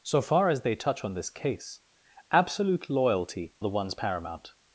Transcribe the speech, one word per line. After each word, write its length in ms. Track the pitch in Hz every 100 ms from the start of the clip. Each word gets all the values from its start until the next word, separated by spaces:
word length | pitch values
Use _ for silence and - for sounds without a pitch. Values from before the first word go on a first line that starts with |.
So 160 | - 151
far 300 | 123 160 190
as 120 | 139
they 140 | 120
touch 280 | 110 139 135
on 100 | 104
this 160 | 90 -
case, 520 | - 143 107 - - _ _ _ - _
absolute 580 | 175 180 - 196 180 -
loyalty 640 | 135 127 98 90 - 82 _
the 60 | 104
ones 260 | 101 98
paramount. 640 | - 107 90 82 82 - _ _